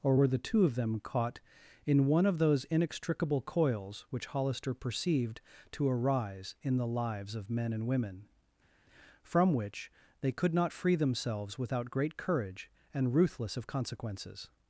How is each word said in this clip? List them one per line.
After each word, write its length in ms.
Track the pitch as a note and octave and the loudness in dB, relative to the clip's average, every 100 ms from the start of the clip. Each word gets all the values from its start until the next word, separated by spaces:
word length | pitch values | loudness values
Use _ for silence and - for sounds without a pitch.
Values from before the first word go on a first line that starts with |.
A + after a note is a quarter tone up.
Or 120 | C#3 | 6
were 160 | C3 C3+ | 6 6
the 100 | B2+ | 2
two 260 | - A3 | 2 4
of 100 | F3 | 4
them 260 | A#2+ A2+ A2 | 2 -2 -2
caught 400 | - B2+ A#2 - _ - - - | -2 -2 -2 -6 _ -20 -20 -10
in 220 | - C#3+ C3+ | 2 4 6
one 200 | D#3+ G3 | 4 4
of 120 | E3 | 4
those 260 | D#3+ C#3+ | 4 4
inextricable 760 | - D#3+ E3+ - - E3 D3+ C#3+ | 2 0 0 -2 -4 -2 0 0
coils 640 | - E3+ D3+ A2 G2 A2 - | 0 2 2 2 -6 -14 -8
which 160 | B2 - | -8 -4
Hollister 480 | C#3+ C3+ B2 - | -2 -2 -2 -6
perceived 680 | - B2+ - F3+ D3 A#2 A#2 _ - - | -6 -6 -4 0 0 0 -6 _ -20 -18
to 160 | - C#3 | -2 0
arise 680 | B2 B2+ C3+ G#2 F#2+ F#2+ - | 2 2 0 -2 -8 -14 -8
in 140 | C3+ B2+ | 0 0
the 100 | A#2+ | 2
lives 480 | A#2+ A#2 G#2 G2 | 0 -2 -4 -6
of 160 | A2 G2 | -8 -4
men 220 | A#2 A#2 | -2 -2
and 140 | A2 A2+ | -2 0
women, 400 | C3 G#2+ F#2+ G#2 _ _ _ _ _ _ - - - | 0 -2 -8 -18 _ _ _ _ _ _ -20 -20 -20
from 300 | - E3+ F#3 | -2 2 4
which 380 | C3+ G2+ - - _ _ _ | 2 -2 -8 -16 _ _ _
they 120 | C3+ | -4
could 220 | - F3+ | 0 0
not 200 | E3+ E3+ | 2 0
free 220 | - F3+ | 0 0
themselves 640 | E3+ C#3+ B2 B2 G#2+ G2+ - | 2 2 0 -4 -4 -6 -6
without 320 | B2 B2+ A#2+ | -4 -4 -2
great 280 | C3+ D3+ - | -2 -2 -4
courage 520 | - D#3 G2 F#2 - _ _ | -2 -2 -2 -8 -16 _ _
and 220 | C#3 B2+ | -2 2
ruthless 420 | C3+ F3+ - A2+ - | 4 2 0 -6 -6
of 100 | - | -6
consequences? 840 | C#3 A#2+ A2+ A2+ G2 G2+ G2+ - _ | -6 -6 -6 -8 -8 -12 -14 -18 _